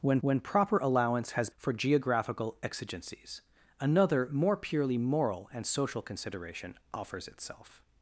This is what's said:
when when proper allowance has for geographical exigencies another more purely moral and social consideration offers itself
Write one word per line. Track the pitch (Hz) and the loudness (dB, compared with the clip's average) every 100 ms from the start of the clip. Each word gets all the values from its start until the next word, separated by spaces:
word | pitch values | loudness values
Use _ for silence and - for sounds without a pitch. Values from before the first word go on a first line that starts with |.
when | 139 135 | 4 2
when | 139 135 | 4 0
proper | - 202 202 208 | 2 2 4 2
allowance | 135 127 120 120 113 | 4 4 4 0 0
has | - 113 _ | -2 -4 _
for | - | -4
geographical | 113 131 143 127 117 110 113 113 - | 0 2 2 4 0 0 -4 -6 -6
exigencies | - - 110 92 - - - - _ _ _ _ | -10 -8 -8 -10 -10 -16 -16 -18 _ _ _ _
another | 139 165 190 143 127 | 2 4 6 4 2
more | 143 180 190 | 2 2 0
purely | - 156 139 123 | -2 0 2 2
moral | 123 147 127 92 101 | 2 2 2 -2 -8
and | 123 107 | -8 -4
social | - 135 117 | -2 -2 -4
consideration | - 101 107 92 85 85 90 - _ | -8 -8 -8 -8 -10 -10 -12 -14 _
offers | - 98 95 - | -10 -8 -10 -12
itself | 82 - - - - _ _ | -14 -14 -14 -18 -20 _ _